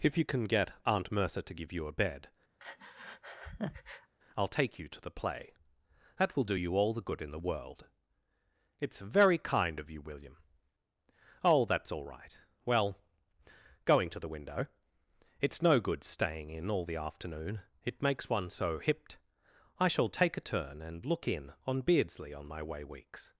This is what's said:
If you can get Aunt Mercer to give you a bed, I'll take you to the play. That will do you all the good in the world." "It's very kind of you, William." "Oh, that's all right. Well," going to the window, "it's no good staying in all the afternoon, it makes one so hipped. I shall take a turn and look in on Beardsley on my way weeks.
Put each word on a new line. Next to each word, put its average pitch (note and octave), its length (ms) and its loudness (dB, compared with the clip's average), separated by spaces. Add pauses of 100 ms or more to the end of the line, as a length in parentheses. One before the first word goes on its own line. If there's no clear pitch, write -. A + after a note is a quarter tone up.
If D3+ 160 4
you D#3+ 80 2
can A#2+ 200 0
get G2+ 260 2 (120)
Aunt G#2+ 280 2
Mercer G2 320 2
to - 100 -12
give D#2+ 180 -8
you E2 140 -4
a D2+ 60 -6
bed, D2+ 380 -2 (2000)
I'll G2+ 180 -2
take - 240 -2
you D2+ 80 -12
to - 140 -16
the F2 80 -10
play. - 420 -8 (680)
That F#3 180 0
will B2+ 100 2
do G2 100 0
you F2 220 0
all G#2 180 4
the A2 80 -4
good - 180 -4
in D2 120 -8
the E2 140 -8
world." C#2+ 400 -4 (920)
"It's G#2 300 -6
very F#3 300 8
kind F2 400 0
of D2+ 100 -12
you, D#2 100 -10
William." C#2+ 380 -12 (1040)
"Oh, D3+ 220 6
that's F2+ 260 0
all D2+ 120 -2
right. C#2 360 -14 (280)
Well," G#2+ 340 2 (840)
going A2 240 6
to - 100 -8
the D#2 140 -6
window, D2+ 320 -4 (720)
"it's D#3+ 280 2
no C#3+ 120 8
good E2+ 240 -2
staying D#2+ 460 -2
in D#2+ 200 -4
all F#2+ 140 2
the E2 180 -2
afternoon, D#2+ 600 -6 (240)
it C3 220 -2
makes C#3 220 -2
one F#2+ 220 0
so E2 300 -2
hipped. - 380 -2 (600)
I F3+ 80 4
shall B2 220 2
take - 280 2
a D#3+ 100 -8
turn D2+ 360 -4
and E2+ 220 -8
look D#3+ 240 -2
in D2 240 -4 (140)
on C3 160 0
Beardsley F#2+ 500 2
on D2 200 -10
my D#2 80 -6
way D2+ 220 -6
weeks. - 460 -14 (100)